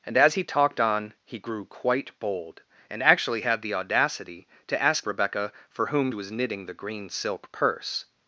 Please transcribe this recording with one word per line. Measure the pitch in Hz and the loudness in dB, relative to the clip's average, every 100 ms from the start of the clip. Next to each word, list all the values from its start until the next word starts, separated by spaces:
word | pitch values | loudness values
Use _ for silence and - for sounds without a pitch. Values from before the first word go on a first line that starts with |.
And | - 117 | 2 6
as | 151 | 6
he | 190 | 4
talked | - 147 143 - | 0 4 4 4
on, | 113 107 104 - | 2 2 -2 -12
he | _ 113 | _ -8
grew | 117 110 | -6 -6
quite | 95 - 123 127 - _ | -8 -2 0 0 -2 _
bold, | 107 95 82 - _ - _ | -4 -2 -6 -16 _ -20 _
and | 92 | 2
actually | 143 180 - 113 | 4 4 2 -2
had | 120 113 | 0 -2
the | 110 | -2
audacity | 98 95 110 147 - 90 87 - - - | -4 0 2 2 -2 -12 -14 -16 -20 -6
to | 139 | 2
ask | 143 156 107 | 2 2 -4
Rebecca | 98 98 104 101 - - | 0 0 0 -4 -8 -16
for | - 110 | -4 0
whom | 147 131 | 2 0
was | 107 98 | -2 -6
knitting | 110 123 101 90 | -4 -4 -4 -8
the | |
green | 87 101 107 98 | -10 -8 -8 -8
silk | - 110 92 - | -6 -4 -4 -8
purse? | - 135 82 - - - _ | 0 0 0 -8 -10 -10 _